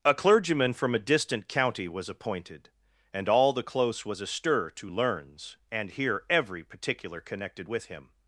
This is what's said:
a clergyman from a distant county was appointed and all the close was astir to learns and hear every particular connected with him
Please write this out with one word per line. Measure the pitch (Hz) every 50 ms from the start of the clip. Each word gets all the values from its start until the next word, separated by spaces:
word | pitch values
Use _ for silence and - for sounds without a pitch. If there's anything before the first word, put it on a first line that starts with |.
| _
a | 143 139
clergyman | - - 190 214 226 185 165 165 143 127 127 120
from | - 143 123 120
a | 110
distant | 98 110 151 151 - - 131 110 92
county | - - 139 131 123 - - 92
was | 87 82 95 87 101
appointed | 92 _ - 117 98 90 85 - 80 73 _ - _ _ _ _ _ _ _ _ -
and | 98 98 101
all | 107 123 131 139 131
the | 127
close | 117 - - 131 123 117 110 - -
was | 104 104 92
astir | 101 - - - - 165 147 117 87 80
to | _ - -
learns | 95 87 104 123 123 101 80 71 69 71 73 - - - _ _ _
and | 117 110 104 92
hear | - - 135 127 101 98 - -
every | 170 170 135 101 92 85
particular | 80 _ - 95 - - 101 - - 90 85 82
connected | _ - 107 98 98 90 _ - 90
with | 92 113 110 -
him | - - 76 67 _ _ _ _